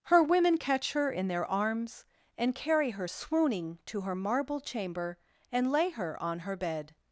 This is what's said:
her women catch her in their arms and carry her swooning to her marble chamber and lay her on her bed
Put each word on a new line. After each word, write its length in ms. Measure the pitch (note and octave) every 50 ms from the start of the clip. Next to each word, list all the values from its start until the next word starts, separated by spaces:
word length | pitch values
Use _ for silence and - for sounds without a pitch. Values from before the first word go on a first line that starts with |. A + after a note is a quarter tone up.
| _
her 180 | - F4 E4+ D#4+
women 340 | C#4+ F4 F4+ F4 F4 E4
catch 360 | E4 - C#4 C4+ C4 - - -
her 180 | D4 C#4+ C#4
in 160 | - F#3 F#3+
their 180 | F#3+ F3 F3 E3+
arms 600 | - F#3+ G3 G#3 A3 A3 A3+ A#3 A3+ - - - _ _ _ _ _ _
and 200 | - A#3+ B3+ B3
carry 340 | - - D4+ D#4+ D#4 D4 B3+
her 180 | G3 G3 F#3
swooning 760 | E3+ - - - - D#4 D#4+ D#4+ C#4+ A3+ F3+ E3 E3 E3+ - _
to 160 | - - G3+
her 160 | F#3 F#3+ F3+
marble 460 | F#3 F#3+ G3+ A#3 C#4 C#4 B3+ D4 C#4+
chamber 580 | C#4+ - - A#3 G3 F3+ E3+ F3 F3 F3 F3 _ _ _ _ _ _ _
and 220 | - B3 B3 B3+
lay 180 | C#4 D4 E4+ F#4
her 320 | D#4+ A#3+ F#3+ D#3+ D3 -
on 240 | - E3+ E3+ F3 E3
her 100 | G3 G3
bed 380 | F#3 F#3 E3+ D#3+ D#3 D3 D3 - _ _ _